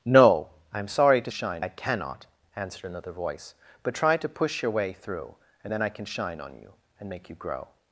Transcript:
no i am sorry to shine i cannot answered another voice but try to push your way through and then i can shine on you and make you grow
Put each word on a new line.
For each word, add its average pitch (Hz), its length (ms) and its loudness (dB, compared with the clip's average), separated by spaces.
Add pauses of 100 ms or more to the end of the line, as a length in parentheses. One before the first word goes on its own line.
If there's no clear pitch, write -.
no 120 440 8 (240)
i 104 60 -6
am 101 80 -6
sorry 139 340 4
to 120 100 -10
shine 90 340 -8
i 90 80 -4
cannot 90 580 -6 (300)
answered 95 320 -10
another 90 240 -10
voice 82 420 -8 (300)
but 123 100 -4
try 160 220 2
to 156 120 -6
push - 320 -4
your 117 120 -2
way 101 200 -2
through 85 440 -10 (260)
and 110 100 -10
then 110 120 -4
i 107 80 -2
can 104 160 -12
shine 87 340 -8
on 69 160 -14
you 53 160 -20 (260)
and 101 120 -14
make 90 180 -14
you 82 80 -16
grow 71 320 -10 (240)